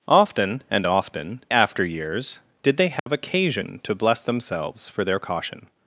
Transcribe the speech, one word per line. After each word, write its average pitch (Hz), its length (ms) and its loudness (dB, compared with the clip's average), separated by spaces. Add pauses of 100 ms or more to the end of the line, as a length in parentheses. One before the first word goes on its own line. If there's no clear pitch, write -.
Often 131 600 4
and 98 180 2
often 92 640 -2
after 110 340 4
years 82 560 -6 (220)
did 139 160 4
they 185 100 4
have 139 240 -4
occasion 143 720 -2
to 107 100 -2
bless 110 280 2
themselves 98 680 -4
for - 160 -4
their 95 160 0
caution. - 480 -8 (200)